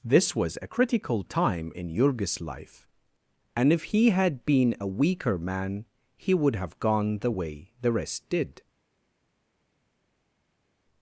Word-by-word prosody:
This - - +5
was - - -1
a - - -10
critical 235 - 0
time 80 -1 -1
in 90 -1 -7
Jurgis' 110 - +1
life, 65 -6 -12 0.7
and 130 +6 +5
if 165 - 0
he 225 +2 +5
had 185 - +1
been 130 -5 +4
a 100 - -5
weaker 140 - +1
man 95 +4 -5 0.3
he 190 - -1
would 145 -8 +3
have 95 -5 -7
gone 105 -1 +1
the 120 +3 0
way 85 -3 -6
the 120 -1 +2
rest 115 - -4
did. - - -3
110 Hz, 135 wpm, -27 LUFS, 95-145 Hz, 0.7 s, This